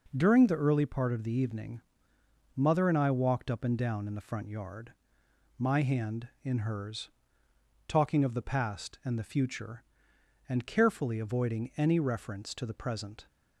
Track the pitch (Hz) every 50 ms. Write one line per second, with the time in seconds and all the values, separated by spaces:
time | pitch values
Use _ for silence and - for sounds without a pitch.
0 | _ - - 127 156 196 233 254 254 208 170 151 147 147 151 147 147 - - 139
1 | 127 123 120 113 110 113 113 131 131 117 113 110 107 107 117 117 _ _ _ _
2 | _ _ _ _ _ _ _ _ _ _ _ 127 135 151 165 175 185 180 165 151
3 | 143 139 135 127 127 127 127 120 - - 120 - - 120 120 113 123 120 110 104
4 | 104 104 104 107 - - 120 107 101 101 107 107 98 92 92 110 117 - - _
5 | _ _ _ _ _ _ _ _ _ _ _ - 120 127 139 147 147 131 139 127
6 | 113 107 110 113 117 - _ _ _ 139 127 120 104 113 110 101 101 107 110 -
7 | - - _ _ _ _ _ _ _ _ _ _ _ _ _ _ _ - - 156
8 | 151 - - 151 139 127 113 120 - - 139 139 123 107 101 - - - - _
9 | _ 135 120 113 107 - - 147 131 127 - - 107 104 113 117 _ _ _ _
10 | _ _ _ _ _ _ _ _ _ - 131 127 - - - 214 226 226 - -
11 | 147 120 113 110 110 104 123 123 123 120 113 110 117 - _ - 151 160 170 170
12 | 151 131 117 104 - - 104 98 104 - - - 131 110 107 - - 127 117 104
13 | 107 101 110 - - _ _ _ _ _ _ _